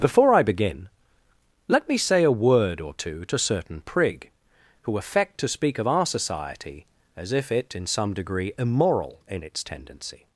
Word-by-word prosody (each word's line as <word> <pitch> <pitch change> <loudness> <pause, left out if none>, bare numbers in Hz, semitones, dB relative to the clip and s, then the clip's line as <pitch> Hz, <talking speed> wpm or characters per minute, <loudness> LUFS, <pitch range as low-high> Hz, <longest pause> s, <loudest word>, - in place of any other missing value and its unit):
Before 255 +1 +6
I - - +8
begin, 105 -3 -2 0.8
let 275 +5 +3
me 290 - +1
say 190 -7 +4
a - - +6
word 110 -7 +3
or 75 -3 -11
two 80 +3 -8
to - - -2
certain 80 -2 -2
prig, - - -1 0.5
who 110 -2 -3
affect 195 - -1
to - - -2
speak 150 -3 -1
of 110 - -3
our 175 +7 +2
society 70 - -6 0.3
as 85 +3 -10
if 135 -2 -1
it 120 +2 -2
in 90 - -8
some 100 +2 -1
degree 95 0 -5
immoral 130 +8 +1
in 95 -4 -9
its 80 - -6
tendency. - - -13
110 Hz, 175 wpm, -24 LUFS, -, 0.8 s, I